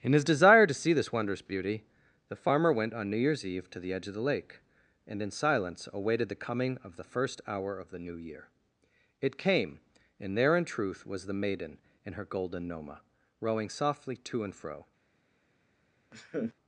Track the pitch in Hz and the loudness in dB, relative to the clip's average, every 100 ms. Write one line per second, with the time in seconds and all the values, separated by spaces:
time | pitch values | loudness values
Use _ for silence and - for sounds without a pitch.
0 | 117 147 143 143 185 226 202 131 160 156 | 4 4 4 8 10 10 8 4 2 2
1 | - 117 104 95 - 95 92 107 - _ | 2 0 -2 -4 -4 -4 -2 -4 -8 _
2 | _ _ _ - - 143 165 120 110 113 | _ _ _ -4 2 4 4 4 0 -2
3 | 101 110 135 139 98 92 - - 90 92 | -4 0 0 0 -4 -6 -8 -10 -6 -6
4 | 95 101 131 117 - - _ _ _ _ | -6 -4 -2 -2 -6 -20 _ _ _ _
5 | - 104 104 - 151 135 90 87 - 101 | -12 -6 -6 -2 0 0 -2 -8 -10 -4
6 | 104 117 110 - - 120 127 131 - 85 | -2 0 -2 -4 -6 -4 -4 -6 -12 -16
7 | - 123 139 - - 101 98 95 87 92 | -8 -4 -4 -6 -8 -6 -6 -8 -10 -12
8 | 87 85 82 76 - _ _ _ _ _ | -10 -10 -12 -14 -18 _ _ _ _ _
9 | _ _ 135 - 190 175 87 71 _ _ | _ _ -4 0 2 2 0 -8 _ _
10 | _ _ 98 101 135 175 170 - 98 87 | _ _ -4 2 4 4 0 -2 -4 -4
11 | - 98 95 98 101 92 82 78 _ _ | -8 -8 -6 -2 -2 -4 -8 -12 _ _
12 | 104 98 95 98 92 90 87 82 73 71 | -12 -12 -6 -4 -4 -6 -8 -8 -10 -16
13 | _ _ _ _ 113 110 104 - 147 143 | _ _ _ _ -2 -2 -4 -2 -2 -2
14 | - 120 - 123 101 - 82 73 - _ | -8 -12 -6 -4 -4 -8 -12 -12 -16 _
15 | _ _ _ _ _ _ _ _ _ _ | _ _ _ _ _ _ _ _ _ _
16 | _ 113 - 147 113 _ | _ -20 -10 -6 -6 _